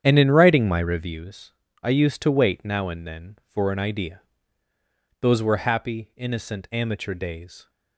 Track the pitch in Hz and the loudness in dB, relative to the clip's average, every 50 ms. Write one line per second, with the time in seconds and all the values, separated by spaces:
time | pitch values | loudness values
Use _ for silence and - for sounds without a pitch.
0 | - 135 143 147 139 135 139 156 175 180 160 143 113 101 87 85 85 85 87 85 | 4 6 6 6 6 6 6 8 8 8 6 6 2 2 0 0 0 -2 -4 -4
1 | 85 87 82 80 82 92 - - - - _ _ _ _ _ _ - 120 135 143 | -6 -8 -10 -10 -12 -14 -16 -20 -20 -20 _ _ _ _ _ _ -4 -2 0 2
2 | 147 147 - - - 156 139 139 127 101 - - - 104 104 101 98 90 85 85 | 2 0 0 0 -2 0 2 4 2 2 0 -4 -6 -6 -4 -4 -4 -4 -6 -8
3 | 85 80 80 80 82 95 104 _ _ _ _ 104 98 98 98 98 98 107 107 104 | -10 -12 -14 -14 -16 -18 -20 _ _ _ _ -2 -2 0 0 -2 -4 -4 -4 -6
4 | 92 78 90 - _ _ _ _ _ _ _ _ _ _ _ _ _ _ _ _ | -8 -8 -10 -16 _ _ _ _ _ _ _ _ _ _ _ _ _ _ _ _
5 | _ _ _ _ - 123 123 110 110 107 107 101 - 123 113 113 _ 120 113 113 | _ _ _ _ 2 2 2 2 2 -2 -2 0 0 -2 -2 -2 _ -6 -10 -10
6 | 104 _ _ - 123 123 123 110 - - 110 98 92 _ - 117 120 117 104 - | -12 _ _ -12 -8 -6 -6 -8 -8 -8 -10 -10 -10 _ -6 -6 -4 -4 -4 -6
7 | - - 95 87 92 87 82 82 87 90 - - _ _ _ _ _ _ _ | -6 -10 -8 -8 -8 -10 -10 -12 -14 -20 -20 -20 _ _ _ _ _ _ _